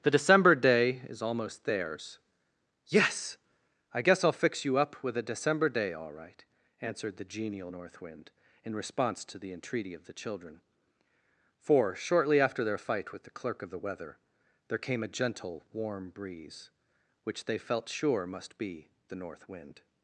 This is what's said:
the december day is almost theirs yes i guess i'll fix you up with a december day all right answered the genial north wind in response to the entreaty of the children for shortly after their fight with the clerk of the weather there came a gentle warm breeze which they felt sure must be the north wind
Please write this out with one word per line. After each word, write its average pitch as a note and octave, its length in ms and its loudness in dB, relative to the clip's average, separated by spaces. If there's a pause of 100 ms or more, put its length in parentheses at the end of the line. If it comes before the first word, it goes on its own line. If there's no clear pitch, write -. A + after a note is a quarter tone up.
the D3+ 80 4
december F3+ 440 8
day B2+ 500 6
is A2 160 -10
almost A2+ 440 -4
theirs F2 520 -4 (720)
yes - 500 0 (560)
i B2 80 0
guess F3+ 240 6
i'll D#3+ 80 6
fix - 320 0
you C3 140 2
up D3 260 0
with A#2+ 140 -2
a A#2 40 0
december D3+ 460 0
day A2 240 0
all D#2 220 -10
right D#2+ 280 -16 (380)
answered G#2+ 380 -8
the G2+ 80 -10
genial G2 440 -8
north F2 320 -14
wind D#2+ 320 -16 (320)
in A2 120 -8
response G#2+ 500 -2
to - 140 -16
the F#2 160 -10
entreaty F#2 400 -8
of D2+ 100 -18
the - 80 -16
children F2 480 -10 (1000)
for A#2 360 4
shortly D3+ 440 4
after C3+ 240 2
their G#2 140 0
fight G2+ 380 -4
with F#2 100 -14
the - 80 -18
clerk - 320 -6
of F2+ 80 -12
the F2+ 80 -10
weather F2 400 -10 (480)
there A2+ 120 -4
came A#2+ 260 -2
a G2 100 -10
gentle F#2+ 560 -4
warm G#2 380 -6
breeze F2+ 640 -12 (520)
which - 220 -6
they A2 140 -4
felt - 300 -2
sure A2+ 380 0
must F#2 300 -12
be E2+ 320 -8 (180)
the - 80 -12
north F2 340 -12
wind D#2 340 -16 (200)